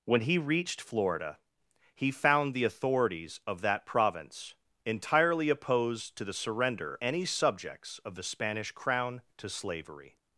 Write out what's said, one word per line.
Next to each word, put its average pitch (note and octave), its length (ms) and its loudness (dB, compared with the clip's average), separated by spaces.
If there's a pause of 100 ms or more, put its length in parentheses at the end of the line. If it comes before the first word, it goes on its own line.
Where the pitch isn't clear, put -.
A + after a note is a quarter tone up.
When A#2 160 4
he D3+ 180 2
reached D#3+ 420 -2
Florida, E2 560 0 (560)
he C3+ 160 0
found C#3+ 460 4
the B2+ 80 2
authorities A2 840 0
of F#2+ 160 -4
that G#2 240 0
Province F#2 680 0 (280)
entirely D#3 680 2
opposed A#2+ 680 0
to A2+ 100 -6
the G2 80 -4
surrender A2 680 -2
any D#3 240 -2
subjects F#2+ 760 -2
of F#2 180 -12
the F#2 60 -10
Spanish G#2+ 500 -4
crown B2 480 -2 (160)
to G#2+ 120 -10
slavery. D#2 680 -8 (200)